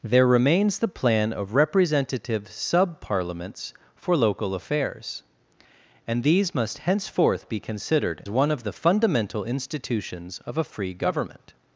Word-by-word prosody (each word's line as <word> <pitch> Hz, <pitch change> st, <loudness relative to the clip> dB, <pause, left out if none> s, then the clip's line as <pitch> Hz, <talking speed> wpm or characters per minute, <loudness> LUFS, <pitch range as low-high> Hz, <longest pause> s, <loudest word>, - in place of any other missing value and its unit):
There 125 Hz, +3 st, +5 dB
remains 155 Hz, +12 st, +4 dB
the 230 Hz, -, +1 dB
plan 115 Hz, -, +1 dB
of 100 Hz, -1 st, -6 dB
representative 140 Hz, -, +2 dB
sub 175 Hz, -2 st, +1 dB
Parliaments 90 Hz, -2 st, -5 dB, 0.3 s
for 175 Hz, -1 st, +1 dB
local 105 Hz, -5 st, +1 dB
affairs, 140 Hz, -, -3 dB, 0.9 s
and 115 Hz, +1 st, -1 dB
these 180 Hz, +5 st, +3 dB
must 115 Hz, -3 st, -2 dB
henceforth 185 Hz, 0 st, +1 dB
be 110 Hz, -, -4 dB
considered 105 Hz, -, -2 dB
one 135 Hz, +8 st, +2 dB
of 145 Hz, -6 st, -2 dB
the 105 Hz, -, -3 dB
fundamental 125 Hz, -, +1 dB
institutions 115 Hz, -, -5 dB
of -, -, -7 dB
a 160 Hz, -, +1 dB
free 95 Hz, -7 st, -6 dB
government. -, -, -3 dB
125 Hz, 135 wpm, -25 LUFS, 105-155 Hz, 0.9 s, There